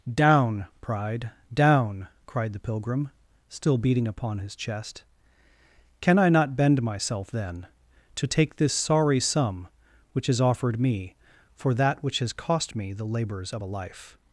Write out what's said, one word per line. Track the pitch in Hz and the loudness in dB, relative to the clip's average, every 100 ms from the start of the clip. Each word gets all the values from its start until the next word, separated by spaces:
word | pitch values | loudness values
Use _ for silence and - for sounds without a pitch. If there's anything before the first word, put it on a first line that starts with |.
| - | -6
"Down, | 117 151 151 120 104 95 _ | 2 6 6 4 -2 -8 _
pride, | - 107 104 117 117 _ _ | -6 -4 -4 -6 -8 _ _
down!" | 117 147 143 113 98 95 _ | 2 4 4 2 -6 -14 _
cried | - 123 110 | -8 -6 -4
the | 104 | -6
pilgrim, | - 107 107 127 143 _ _ _ _ | -6 -6 -4 -4 -4 _ _ _ _
still | - 160 127 | -2 0 2
beating | 131 123 117 | 2 2 0
upon | - 117 104 | -4 -6 -6
his | 101 | -8
chest. | - - 107 - - _ _ _ _ _ _ _ _ _ _ | -10 -8 -8 -10 -18 _ _ _ _ _ _ _ _ _ _
"Can | - 190 | 2 6
I | 180 | 6
not | 160 151 | 6 2
bend | 131 143 139 | 2 4 4
myself | 117 101 - 104 95 | 2 -4 -4 -4 -4
then | 117 95 87 90 _ _ _ _ | -6 -6 -8 -14 _ _ _ _
to | - | -6
take | 135 - 156 | 0 2 2
this | - 147 | 2 0
sorry | - - 156 151 131 | 0 0 2 4 2
sum | - 156 120 92 87 _ _ _ _ | 2 0 -2 -4 -12 _ _ _ _
which | 135 - | -4 0
is | 120 | 2
offered | 127 120 123 117 | 2 2 -2 0
me | 131 104 92 _ _ _ _ | 0 0 -6 _ _ _ _
for | _ 139 | _ -2
that | 120 139 147 | 2 0 0
which | 139 - | -6 -4
has | 120 | -6
cost | - - 165 - | -6 -2 -2 -2
me | 113 98 | -6 -8
the | 98 | -8
labors | 110 117 110 98 92 | -4 -4 -4 -6 -8
of | 113 | -10
a | 98 | -8
life. | 101 92 - - _ _ | -10 -10 -14 -20 _ _